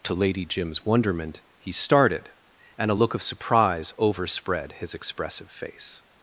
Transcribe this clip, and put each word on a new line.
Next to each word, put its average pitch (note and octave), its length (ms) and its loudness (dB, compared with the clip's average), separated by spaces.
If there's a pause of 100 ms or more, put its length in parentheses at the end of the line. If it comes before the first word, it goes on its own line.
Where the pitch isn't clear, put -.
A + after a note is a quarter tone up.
To F#2+ 120 -2
Lady F#2+ 300 0
Jim's E2 380 -6
wonderment, G2 600 0 (160)
he F#2+ 120 -10
started, A#2 600 2 (440)
and G#2+ 140 0
a G#2+ 60 4
look A2 220 2
of G2+ 80 -4
surprise F#2 720 0
overspread F2+ 760 -2
his - 220 -10
expressive - 560 -6
face. - 520 -12 (200)